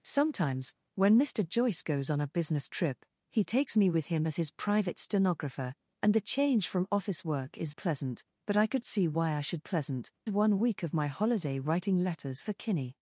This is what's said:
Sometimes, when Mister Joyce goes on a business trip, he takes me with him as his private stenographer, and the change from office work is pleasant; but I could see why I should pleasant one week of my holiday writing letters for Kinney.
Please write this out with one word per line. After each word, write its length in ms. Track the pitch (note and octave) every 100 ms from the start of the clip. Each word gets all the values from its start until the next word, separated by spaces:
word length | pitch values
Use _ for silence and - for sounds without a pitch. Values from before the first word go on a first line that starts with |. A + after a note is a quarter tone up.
Sometimes, 680 | - - D#4 - D3 C3 C3 _ _
when 200 | - G3
Mister 280 | A3 C#4+ -
Joyce 400 | F3 A#3 B3 -
goes 260 | - C#3+ C3+
on 100 | D3
a 80 | D3
business 400 | E3+ D#3 D3+ -
trip, 380 | - D#3+ B2+ - _ _
he 140 | -
takes 340 | G3 A#3+ C#4+ A3
me 140 | G3
with 160 | E3 -
him 180 | D#3+
as 120 | D#3+ D3+
his 120 | D#3
private 480 | - - G#3 F#3+ -
stenographer, 800 | - G3+ F#3+ E3 C#3+ - B2+ - _ _
and 140 | G#3
the 60 | G#3
change 460 | - - C#4+ A#3+ -
from 200 | F#3 F#3+
office 320 | G3+ G3+ F3
work 320 | E3 C#3+ C3
is 180 | - D#3
pleasant; 540 | - - D3 C3 A#2+ - _
but 120 | - G#3
I 100 | G#3+
could 180 | C4
see 240 | - - E3+
why 260 | D3+ E3
I 80 | D3+
should 220 | C#3+ D#3
pleasant 540 | - E3+ C#3+ C3 - _ -
one 300 | G3+ G#3+ G3
week 240 | A#3+ G3+
of 100 | D#3+
my 140 | D#3+ D3
holiday 520 | C3+ A3 A3+ D3+ C3+
writing 440 | C3+ E3+ G3+ F#3
letters 380 | F3+ D#3+ C#3 C3
for 100 | -
Kinney. 420 | G3+ - E3+ B2+ - _